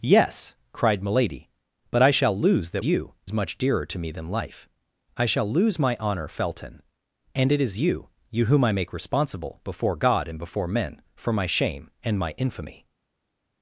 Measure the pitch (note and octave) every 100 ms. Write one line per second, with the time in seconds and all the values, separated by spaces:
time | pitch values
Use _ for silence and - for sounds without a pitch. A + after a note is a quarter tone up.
0 | A#2+ G#3 - - - _ _ - A#2 G#2
1 | G2 A#2+ G#2+ C2+ - _ _ _ _ A#2+
2 | C3 C#3 B2 G2 D#3+ D#3+ E2 G2+ B2+ C#3+
3 | D2 _ - G#2+ F#2+ - C3 G#2 D2 F#2
4 | E2 D#2+ D#2+ G#2 D#2+ - - _ _ _
5 | _ - B2 C#3 G#2 C#3 A3 E3+ C3+ A#2+
6 | G#2+ F#2+ D2+ - F#2 - A#1+ - _ _
7 | _ _ _ C3+ C3 C#3+ B2+ F#2+ E3+ D#2+
8 | - _ _ A2 A2 C#3+ A#2+ G2 F2+ E2+
9 | - C3 D3 E2+ D2+ - - - A2 D#2+
10 | B2+ G#2 D#2 E2 - G#2+ F2 A2+ E2+ -
11 | _ - - G#2+ F#2 - B2 C#2 B1 _
12 | A#2 G2+ E2 - B2+ - D#2 - _ _
13 | _ _ _ _ _ _